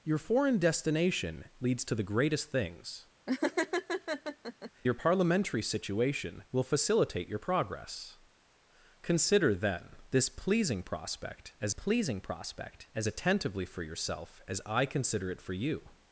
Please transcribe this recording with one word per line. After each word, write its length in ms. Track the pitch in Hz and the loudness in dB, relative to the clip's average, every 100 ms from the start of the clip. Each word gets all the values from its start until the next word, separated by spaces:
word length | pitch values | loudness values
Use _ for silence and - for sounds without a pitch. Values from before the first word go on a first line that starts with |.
Your 140 | 160 151 | 0 -2
foreign 400 | - 240 285 226 | 4 4 6 6
destination 920 | 165 156 156 156 175 - 85 76 - - | 4 4 2 4 4 2 -2 -6 -12 -2
leads 260 | 127 123 | 0 0
to 80 | - | 0
the 160 | 110 95 | 0 2
greatest 400 | 104 147 147 - | 2 4 2 0
things, 580 | 135 87 85 - - - _ - 262 311 - 320 - - 370 - 294 302 294 233 - 220 _ | -2 -2 -6 -14 -16 -18 _ -6 -2 0 0 0 -2 -2 -6 -4 -6 -6 -10 -12 -12 -18 _
your 120 | - | -2
parliamentary 680 | 240 247 190 175 180 196 117 | 2 2 4 4 2 2 -2
situation 840 | - 107 - 98 127 143 87 87 - | -2 -4 -2 0 2 0 -8 -10 -4
will 140 | 127 | -2
facilitate 640 | 131 147 - 214 - - 87 | 2 0 4 4 2 0 -4
your 120 | 104 | -6
progress. 800 | - 180 107 76 53 - - - - _ _ _ _ _ - _ | 0 0 0 -6 -10 -12 -14 -20 -20 _ _ _ _ _ -20 _
Consider, 520 | - 170 - 208 151 | 0 2 4 4 4
then, 440 | 95 104 87 - - - | 2 0 -2 -8 -20 0
this 180 | 131 - | 2 2
pleasing 520 | - - 220 190 95 | -4 0 2 2 -2
prospect 720 | - 78 82 - - - - - | -4 -8 -6 -8 -10 -12 -18 -6
as 140 | 104 | -4
pleasing 500 | - - 240 180 98 | -4 0 0 0 -4
prospect 680 | - 87 - - - - - | -6 -10 -8 -10 -12 -14 -10
as 140 | - 107 | -2 -2
attentively 580 | - 208 196 120 95 | 0 2 2 0 -4
for 180 | 90 - | -6 -6
yourself 600 | 80 82 - 80 85 - - | -8 -6 -6 -6 -8 -14 -8
as 140 | 95 101 | -8 -2
I 180 | 110 | 0
consider 460 | 139 147 123 107 92 | 0 0 0 -2 -2
it 100 | 87 | -6
for 140 | - | -6
you. 340 | 92 135 120 - - _ | -4 -2 -4 -8 -20 _